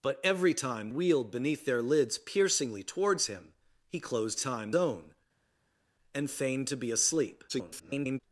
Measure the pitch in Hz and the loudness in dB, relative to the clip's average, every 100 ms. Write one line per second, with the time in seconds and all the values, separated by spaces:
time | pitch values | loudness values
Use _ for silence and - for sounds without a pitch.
0 | 135 135 190 185 180 - 135 113 107 135 | 0 2 2 4 4 4 -2 -4 -4 0
1 | 180 147 113 120 139 147 - 120 120 151 | 4 4 2 -2 -2 -2 0 0 4 4
2 | 120 - - 196 196 - 131 101 95 180 | 4 0 -2 2 2 2 -2 -6 -8 -2
3 | 202 185 - 95 80 _ _ _ _ 175 | 0 2 0 -4 -14 _ _ _ _ -10
4 | - 120 110 - 135 120 107 165 175 95 | -2 -2 -2 -2 -4 -4 -2 0 0 -2
5 | 78 _ _ _ _ _ _ _ _ _ | -12 _ _ _ _ _ _ _ _ _
6 | _ 143 143 - 135 131 131 135 120 113 | _ -6 -4 -2 -2 0 -2 -4 -2 2
7 | - 160 120 - - 131 90 - - 139 | 2 2 0 -4 -6 -6 -6 -16 -8 -6
8 | 135 131 _ | -4 -6 _